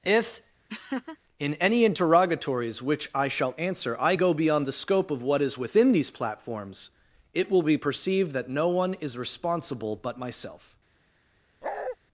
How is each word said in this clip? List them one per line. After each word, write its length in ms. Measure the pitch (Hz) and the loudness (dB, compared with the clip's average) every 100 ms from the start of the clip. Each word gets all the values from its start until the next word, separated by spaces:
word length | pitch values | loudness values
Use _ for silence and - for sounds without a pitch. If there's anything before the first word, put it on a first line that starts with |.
If, 380 | 180 220 220 - _ _ _ 220 - 262 - 320 _ _ | 4 2 0 -12 _ _ _ -16 -8 -8 -8 -20 _ _
in 140 | 143 | -6
any 300 | 151 185 240 | 0 2 4
interrogatories 960 | 226 156 170 170 185 160 - 123 117 110 | 4 4 4 6 6 0 -2 -2 -4 -4
which 300 | 127 151 - | -2 -2 -2
I 160 | 135 139 | -2 -2
shall 240 | - 131 139 | 0 -4 -2
answer, 360 | 175 185 123 120 | -4 -2 -4 0
I 160 | 147 | 0
go 200 | 185 180 | 2 2
beyond 360 | 156 156 151 135 | 4 2 2 0
the 40 | |
scope 380 | - - 196 185 | -2 2 0 2
of 100 | 135 | -2
what 220 | 127 143 | 0 2
is 160 | 139 127 | 2 -2
within 320 | 120 208 262 | 2 4 6
these 200 | 196 127 | 4 0
platforms, 800 | - 117 107 - 110 98 95 - _ _ _ _ | -4 -6 -6 -8 -8 -8 -10 -12 _ _ _ _
it 180 | 165 185 | -4 2
will 120 | 185 | 2
be 140 | 156 | 4
perceived 580 | 147 147 131 - 190 180 | 2 2 0 0 0 0
that 160 | 135 127 | -2 -4
no 200 | 135 170 | 0 0
one 240 | 180 185 | 2 -2
is 220 | 190 147 120 | -4 -8 -6
responsible 760 | 120 - 170 170 - 123 107 | -6 -4 -2 -2 -4 -6 -6
but 240 | 107 123 120 | -4 -8 -8
myself. 560 | 123 - 95 78 - _ _ _ _ _ _ _ _ _ - - 508 466 _ | -8 -6 -8 -12 -20 _ _ _ _ _ _ _ _ _ -10 -8 -10 -12 _